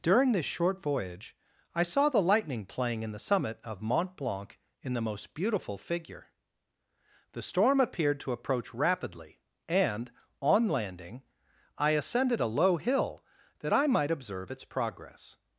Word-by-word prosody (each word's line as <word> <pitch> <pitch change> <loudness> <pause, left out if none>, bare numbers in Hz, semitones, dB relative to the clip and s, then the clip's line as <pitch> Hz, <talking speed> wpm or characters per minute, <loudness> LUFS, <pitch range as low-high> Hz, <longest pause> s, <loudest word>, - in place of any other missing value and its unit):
During 245 +10 +5
this 185 -10 +1
short 185 +2 0
voyage 100 - -4 0.4
I 170 - +4
saw 280 +12 +3
the 235 -8 +4
lightning 170 - +2
playing 120 +1 -3
in 110 - -5
the 105 - -9
summit 115 - 0
of 110 -3 -9
Mont 175 +12 0
Blanc 100 -7 -5 0.2
in 125 - -3
the 120 - -1
most 110 -2 -5
beautiful 185 - -2
figure. 170 -1 -6 1.0
The - - -7
storm 255 +9 +4
appeared 155 - +2
to 130 - -3
approach 120 0 -3
rapidly, 135 - -1 0.3
and, 125 - +1 0.3
on 215 +11 +5
landing, 105 - -4 0.6
I 150 +1 +3
ascended 240 - +2
a - - +3
low 175 +12 +3
hill, 255 - 0 0.4
that - - -3
I 285 - +5
might 200 - +3
observe 100 - -4
its - - -8
progress. - - -6
145 Hz, 155 wpm, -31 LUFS, -, 1.0 s, During